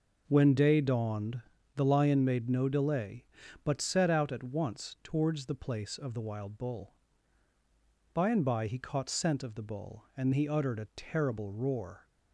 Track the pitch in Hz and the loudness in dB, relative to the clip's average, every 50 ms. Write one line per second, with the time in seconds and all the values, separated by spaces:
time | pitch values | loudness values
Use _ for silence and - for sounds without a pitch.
0 | _ _ _ _ _ _ 139 143 143 143 135 139 143 147 151 156 143 131 127 117 | _ _ _ _ _ _ 6 8 8 8 6 6 6 6 6 4 4 2 0 2
1 | 117 113 110 107 104 110 123 123 - _ _ _ _ _ _ 143 139 135 139 143 | 0 0 -2 -2 -4 -4 -6 -8 -12 _ _ _ _ _ _ 0 2 4 4 6
2 | 147 147 143 139 131 131 127 123 117 123 127 127 131 139 135 147 139 147 151 131 | 6 6 6 4 4 4 2 0 0 0 0 0 0 0 0 0 0 0 0 -2
3 | 107 98 107 123 _ _ _ - - - - - _ 151 143 - - - - 185 | -4 -6 -10 -16 _ _ _ -20 -20 -20 -20 -6 _ -2 -2 -2 -2 0 2 2
4 | 185 170 165 156 147 - 123 117 - 123 131 156 165 123 - - - - - _ | 4 4 2 2 0 -2 -4 -8 -8 -6 -2 -2 -2 -2 -4 -8 -14 -16 -16 _
5 | _ - - 156 156 160 165 147 131 - 143 - - - 120 107 104 - - - | _ -4 0 0 0 0 0 -2 -4 -6 -8 -6 -4 -6 -4 -4 -6 -8 -10 -10
6 | 143 131 110 120 110 110 104 104 101 101 107 - 127 123 123 101 92 - _ _ | -8 -8 -6 -6 -6 -6 -6 -8 -8 -10 -10 -8 -8 -6 -6 -8 -12 -14 _ _
7 | _ _ _ _ _ _ _ _ _ _ _ _ _ _ _ _ _ _ _ _ | _ _ _ _ _ _ _ _ _ _ _ _ _ _ _ _ _ _ _ _
8 | _ _ _ 165 175 214 240 208 143 131 120 110 110 104 117 127 - - - 139 | _ _ _ 0 2 2 2 2 2 2 0 0 -2 -4 -4 -6 -8 -6 -6 -6
9 | 131 - - - - 170 147 131 139 120 107 117 107 107 110 101 95 95 - 104 | -4 -4 -6 -2 0 0 0 0 -4 -8 -10 -10 -10 -8 -10 -10 -10 -12 -16 -18
10 | _ _ _ - 131 131 131 139 151 143 151 151 139 135 117 107 107 - _ - | _ _ _ -2 0 2 2 2 0 0 0 0 0 0 -2 -4 -8 -10 _ -18
11 | - - - 160 151 135 113 107 104 98 98 107 127 139 135 117 95 90 98 - | -14 -4 -2 0 0 0 -2 -4 -8 -8 -6 -4 -2 -2 -2 -2 -6 -10 -14 -18
12 | _ _ _ _ _ _ | _ _ _ _ _ _